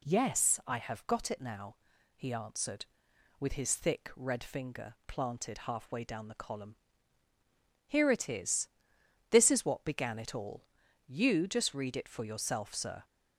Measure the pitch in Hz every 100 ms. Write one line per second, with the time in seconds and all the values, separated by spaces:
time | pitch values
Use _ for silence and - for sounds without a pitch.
0 | 139 196 262 - - - - 123 - 110
1 | - 120 - - 127 101 101 - _ _
2 | _ _ 131 117 110 - - 101 - _
3 | _ _ _ _ 139 - 123 - 170 -
4 | - - 131 123 - 143 127 123 107 -
5 | - - 127 120 - 104 - 117 - 120
6 | 117 110 107 107 - 107 104 104 _ _
7 | _ _ _ _ _ _ _ _ _ 294
8 | 294 233 - 107 87 - - _ _ _
9 | _ _ _ 226 226 269 156 127 - 147
10 | 127 110 110 120 101 - _ _ _ _
11 | - 131 262 170 190 240 - 139 131 123
12 | - - 110 107 - 120 101 - 107 90
13 | - _ _